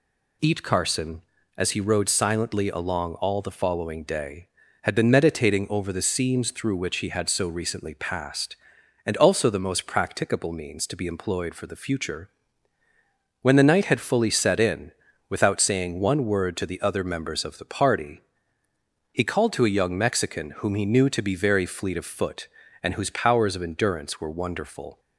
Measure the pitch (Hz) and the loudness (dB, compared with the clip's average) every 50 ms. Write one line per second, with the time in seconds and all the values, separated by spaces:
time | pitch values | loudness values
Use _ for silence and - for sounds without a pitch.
0 | _ _ _ _ _ _ _ _ - 156 165 - - - - 92 85 - - - | _ _ _ _ _ _ _ _ 0 0 0 0 0 0 2 2 2 0 -2 -4
1 | 80 80 80 82 _ _ _ _ _ _ _ - 95 - - 107 98 104 110 104 | -4 -6 -8 -12 _ _ _ _ _ _ _ -2 -2 0 0 0 2 2 2 2
2 | 101 - - - - 104 110 110 113 113 - 101 101 98 - 85 87 90 90 87 | 4 2 2 2 2 2 2 0 0 0 0 -2 -2 0 -2 -4 -2 0 0 0
3 | 87 85 80 - - 98 101 101 98 95 - - - 90 87 85 85 82 80 80 | -2 -4 -4 -2 -2 -2 -2 -2 -4 -6 -6 -2 -2 -2 0 -2 -4 -6 -8 -10
4 | 78 - 80 76 73 69 71 87 87 _ _ _ _ _ _ _ - 110 101 113 | -8 -6 -6 -6 -6 -8 -12 -16 -18 _ _ _ _ _ _ _ -4 0 2 4
5 | 110 117 123 135 151 156 - - 123 104 101 98 98 - 107 104 95 101 92 92 | 4 6 6 6 6 4 2 4 2 2 2 2 0 -2 -4 -4 -4 -4 -4 -2
6 | 87 - - - 127 127 131 127 117 117 - - - 113 98 87 92 87 - - | -2 -2 0 0 0 0 0 0 -2 -4 -6 -4 -4 -2 -2 -2 -2 -4 -4 -4
7 | - 87 - 92 87 - - - 98 87 82 87 82 - - - - 80 78 _ | -6 -4 -4 -4 -2 -2 -2 -2 -4 -4 -4 -4 -6 -6 -6 -6 -10 -10 -10 _
8 | - - - 85 71 71 - - - - - _ _ - _ _ _ _ _ _ | -8 -6 -6 -6 -8 -8 -8 -8 -8 -8 -10 _ _ -20 _ _ _ _ _ _
9 | _ 113 107 - 147 180 190 - - 123 101 95 95 95 92 - - - - 101 | _ -6 4 6 6 6 6 6 2 2 2 0 -2 -2 -2 -4 -4 -2 0 0
10 | 90 - - - - - - 87 - 85 85 82 76 71 76 78 - - - 85 | 0 0 -4 -8 -4 -4 -4 -4 -4 -8 -8 -8 -10 -12 -10 -10 -10 -10 -6 -6
11 | 92 87 85 82 - 110 95 90 87 82 - - - - 80 - - - 135 131 | -6 -6 -6 -6 -4 -4 -2 -2 -4 -6 -8 -10 -14 -14 -14 -12 -4 -4 -4 -4
12 | - - 76 78 95 _ _ _ _ _ _ _ _ _ _ _ _ _ _ _ | -4 -8 -8 -10 -12 _ _ _ _ _ _ _ _ _ _ _ _ _ _ _
13 | _ _ _ _ _ _ _ _ - 127 135 139 139 143 160 196 196 - 147 113 | _ _ _ _ _ _ _ _ 4 6 8 8 8 8 6 4 4 2 0 0
14 | - - 131 120 117 107 - - - 104 90 92 113 107 80 71 71 76 _ _ | 0 0 0 2 2 2 2 2 2 2 4 4 2 2 0 -4 -10 -18 _ _
15 | _ _ _ _ _ _ 98 - 113 101 95 - - - 101 95 90 90 85 90 | _ _ _ _ _ _ 2 4 4 4 4 2 0 0 0 0 -2 -4 -2 0
16 | 98 98 143 151 127 107 104 98 95 90 85 - 101 82 92 - - 101 95 101 | 2 2 2 2 0 0 0 0 0 -2 -2 -4 -6 -6 -4 -2 -2 0 0 0
17 | 92 92 87 82 80 80 78 - - 80 - - - _ - - 139 135 110 85 | -4 -2 -4 -4 -4 -6 -6 -6 -6 -8 -10 -14 -16 _ -2 0 2 2 2 0
18 | 76 71 71 - _ _ _ _ _ _ _ _ _ _ _ _ _ _ _ _ | -4 -12 -14 -20 _ _ _ _ _ _ _ _ _ _ _ _ _ _ _ _
19 | _ _ _ - 120 - - 196 226 226 - - 127 107 98 98 92 90 - 101 | _ _ _ 0 0 2 2 2 2 2 2 2 2 2 4 2 0 0 0 0
20 | 113 120 - - - - - - 76 73 - - - 104 98 104 104 101 113 127 | 0 0 0 0 -4 -4 -4 -10 -10 -10 -10 -6 -4 -2 -2 0 0 4 4 4
21 | 135 139 - - 104 101 92 87 101 101 101 95 90 - - - - 95 87 85 | 4 4 2 -2 -2 -2 -2 0 2 2 4 2 2 -2 -6 -6 -4 -4 -4 -4
22 | - - - - 98 76 73 - - - _ - - _ _ - - 90 90 - | -6 -8 -4 -4 -4 -4 -4 -10 -16 -18 _ -20 -20 _ _ -6 -4 -4 -2 -2
23 | 98 - - - - 117 123 120 110 101 90 92 87 85 80 - 110 101 90 76 | -4 -4 -6 2 4 4 4 6 4 2 0 -4 -6 -6 -2 0 0 0 0 -2
24 | 73 - - - 82 78 78 85 90 90 87 - 76 - - - 73 71 69 _ | -6 -10 -10 -8 -8 -8 -4 -4 -4 -4 -4 -6 -8 -10 -12 -14 -14 -14 -16 _
25 | _ _ _ | _ _ _